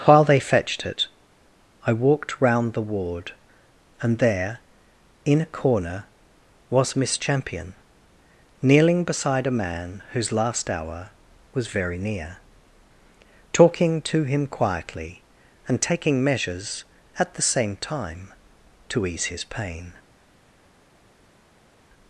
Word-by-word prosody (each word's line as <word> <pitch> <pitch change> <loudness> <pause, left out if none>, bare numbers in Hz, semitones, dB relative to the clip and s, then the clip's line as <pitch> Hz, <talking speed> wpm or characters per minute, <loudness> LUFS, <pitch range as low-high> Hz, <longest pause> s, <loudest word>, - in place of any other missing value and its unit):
While 150 0 +11
they 145 -2 +6
fetched - - +1
it, - - -1 0.8
I 120 - +3
walked 135 +7 +1
round 120 -3 +3
the 115 - -2
ward, 95 -5 -6 0.7
and 115 -1 +1
there 110 -2 0 0.6
in 145 +2 +4
a 160 0 -7
corner 100 -7 -1 0.7
was 130 +1 +3
Miss 130 -3 +1
Champion, 140 -3 -3 0.9
kneeling 160 +6 +6
beside 140 -6 -1
a 125 -3 0
man 90 0 -7
whose 115 -4 -1
last 110 +1 -1
hour 85 +1 -8 0.4
was 130 -5 -3
very 90 -4 -3
near, 95 -3 -7 1.2
talking 170 -1 +6
to 160 +2 0
him 145 0 -1
quietly, 90 -7 -5 0.4
and 125 -2 0
taking 160 -7 +1
measures 110 -8 -2 0.4
at - - -1
the - - -2
same 100 -1 +2
time 95 - -8 0.6
to - - -1
ease 85 -3 -3
his - - -5
pain. 85 +1 -10
115 Hz, 115 wpm, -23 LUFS, 90-140 Hz, 1.2 s, While